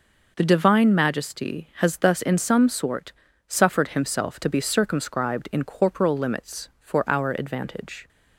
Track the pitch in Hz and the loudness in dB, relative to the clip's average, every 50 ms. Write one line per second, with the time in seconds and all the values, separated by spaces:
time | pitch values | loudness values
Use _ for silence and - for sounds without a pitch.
0 | _ _ _ _ _ _ _ - 170 165 180 165 165 196 208 220 226 226 202 175 | _ _ _ _ _ _ _ -2 4 4 4 6 6 6 6 6 6 4 4 4
1 | 151 151 147 147 147 - - - - - - 156 165 _ _ - - 175 - - | 2 2 0 -2 -8 -8 -12 -10 -8 -8 -8 -10 -12 _ _ 0 0 0 0 2
2 | - 185 175 - - - 180 175 - - 233 240 247 247 - - - 127 123 - | 2 2 2 2 0 0 0 0 2 2 4 4 4 2 2 -2 -4 -4 -4 -6
3 | _ - _ _ _ _ _ _ _ _ - - 190 180 - - 151 - - 143 | _ -14 _ _ _ _ _ _ _ _ 2 4 4 4 4 0 -2 0 -2 -4
4 | 139 - - 127 107 - - - - 151 135 139 - - - 226 214 - - 147 | -4 -2 -2 -4 -4 -4 -8 -6 -6 -2 -2 -2 -4 0 0 0 0 0 -2 -4
5 | - - - 131 123 123 120 120 - - - 147 139 - - - 196 190 - - | -4 -4 -4 -4 -2 -2 -4 -6 -6 -6 -6 -6 -6 -6 -2 -2 -2 -2 0 0
6 | 190 170 147 139 135 127 113 - _ - - - - - _ _ _ - - 151 | 0 0 0 -2 -2 -4 -4 -6 _ -12 -14 -14 -16 -16 _ _ _ -4 -2 -2
7 | - - 143 139 135 135 131 - 147 139 131 127 131 - - - - - - - | 0 0 -2 -2 -2 -4 -4 -6 -6 -6 -6 -8 -8 -8 -10 -14 -14 -14 -18 -18
8 | - _ _ _ _ _ _ | -20 _ _ _ _ _ _